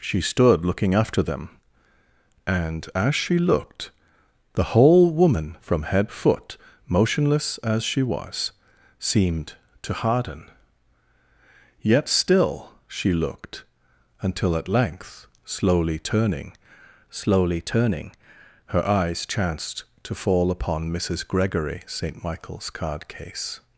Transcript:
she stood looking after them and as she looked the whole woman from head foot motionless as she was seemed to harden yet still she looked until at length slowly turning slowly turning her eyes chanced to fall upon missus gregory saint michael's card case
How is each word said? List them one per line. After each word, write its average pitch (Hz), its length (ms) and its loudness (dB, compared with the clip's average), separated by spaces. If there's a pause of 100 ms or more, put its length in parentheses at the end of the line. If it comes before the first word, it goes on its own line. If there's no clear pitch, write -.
she - 180 -2
stood 90 460 4
looking 92 300 2
after 104 260 2
them 76 380 -6 (880)
and 80 480 -2
as 110 180 2
she - 240 0
looked - 540 0 (600)
the - 180 0
whole 170 400 8
woman 107 480 2
from 78 240 -2
head 98 260 0
foot - 480 0 (280)
motionless 143 760 0
as 113 260 -2
she - 180 -2
was - 480 -6 (480)
seemed 85 540 0 (300)
to - 100 -6
harden 113 580 -4 (1300)
yet 110 280 2
still - 640 0 (160)
she - 240 0
looked - 500 -4 (580)
until 92 360 0
at 80 100 -4
length 101 600 -2 (180)
slowly 85 520 0
turning 92 600 -2 (540)
slowly 90 480 2
turning 104 560 -2 (500)
her 87 200 -2
eyes 90 400 0
chanced - 580 -4 (200)
to - 100 -6
fall 90 380 2
upon 82 400 -4
missus 85 320 -6
gregory 85 640 -2
saint - 340 -8
michael's 85 480 -10
card 78 380 -8
case - 520 -12 (180)